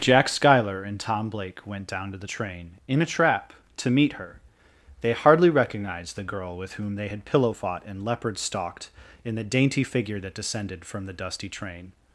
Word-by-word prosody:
Jack 130 Hz, +1 st, +7 dB
Schuyler 120 Hz, -9 st, +5 dB
and 100 Hz, +1 st, -8 dB
Tom 110 Hz, +1 st, -2 dB
Blake 100 Hz, -4 st, -9 dB
went 100 Hz, -1 st, -9 dB
down 95 Hz, +1 st, -6 dB
to 95 Hz, -, -11 dB
the 100 Hz, -, -13 dB
train, 90 Hz, -6 st, -7 dB, 0.2 s
in 135 Hz, +4 st, +3 dB
a -, -, +3 dB
trap, 165 Hz, 0 st, +2 dB, 0.2 s
to 130 Hz, -, -2 dB
meet 140 Hz, +3 st, +5 dB
her. -, -, -13 dB, 0.6 s
They 115 Hz, -, +2 dB
hardly 155 Hz, +9 st, +8 dB
recognized 100 Hz, -, -1 dB
the 100 Hz, -, -8 dB
girl 90 Hz, -2 st, -7 dB
with 95 Hz, +1 st, -10 dB
whom 105 Hz, -1 st, -6 dB
they 105 Hz, 0 st, -5 dB
had 105 Hz, 0 st, -10 dB
pillow 125 Hz, -1 st, +3 dB
fought 90 Hz, -4 st, -5 dB
and 100 Hz, -1 st, -10 dB
leopard 115 Hz, -3 st, -3 dB
stalked -, -, -5 dB, 0.3 s
in 115 Hz, -2 st, -5 dB
the 115 Hz, -, -5 dB
dainty 130 Hz, +5 st, +3 dB
figure 110 Hz, -6 st, -3 dB
that 95 Hz, 0 st, -11 dB
descended 105 Hz, -3 st, -6 dB
from 100 Hz, -3 st, -9 dB
the 95 Hz, -, -11 dB
dusty 95 Hz, +2 st, -7 dB
train. 95 Hz, -1 st, -11 dB
105 Hz, 200 wpm, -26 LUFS, 95-120 Hz, 0.6 s, hardly